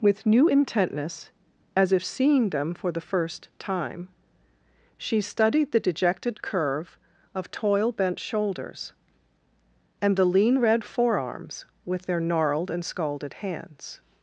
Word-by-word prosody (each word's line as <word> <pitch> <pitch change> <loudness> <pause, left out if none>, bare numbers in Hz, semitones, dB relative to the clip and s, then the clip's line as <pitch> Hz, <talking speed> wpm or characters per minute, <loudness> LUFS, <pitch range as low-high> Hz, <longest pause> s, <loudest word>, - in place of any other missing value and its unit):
With 205 +1 +3
new 240 +10 +6
intentness, 190 - 0 0.4
as 190 0 +4
if 185 -1 +3
seeing 260 -2 +3
them 150 +3 -2
for 175 0 -4
the 165 - -4
first 170 -1 -3
time, 180 -1 -5 0.9
she 220 -2 0
studied 220 +8 +2
the 230 - +4
dejected 180 +6 0
curve 155 -3 -2 0.4
of 185 -1 -6
toil 210 +2 +1
bent 190 -5 -1
shoulders, 210 -3 -4 1.1
and 200 -1 +3
the 190 -1 +4
lean 205 +8 +4
red 230 -2 +3
forearms 240 -1 -2 0.2
with 180 0 -4
their 175 -2 0
gnarled 165 0 0
and 170 0 -4
scalded 145 -4 -4
hands. 170 -7 -9
190 Hz, 130 wpm, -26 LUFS, 170-220 Hz, 1.1 s, new